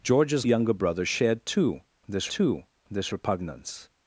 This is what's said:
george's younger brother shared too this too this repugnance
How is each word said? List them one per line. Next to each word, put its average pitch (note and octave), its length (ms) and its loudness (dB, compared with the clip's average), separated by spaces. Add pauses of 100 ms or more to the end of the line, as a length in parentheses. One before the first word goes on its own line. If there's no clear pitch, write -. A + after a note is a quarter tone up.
george's C#3 440 4
younger A2+ 280 4
brother F2+ 300 0
shared A2+ 400 0
too B2 360 0 (280)
this G2 220 -4
too C3 360 -2 (280)
this G2 220 -4
repugnance F2+ 760 -6 (160)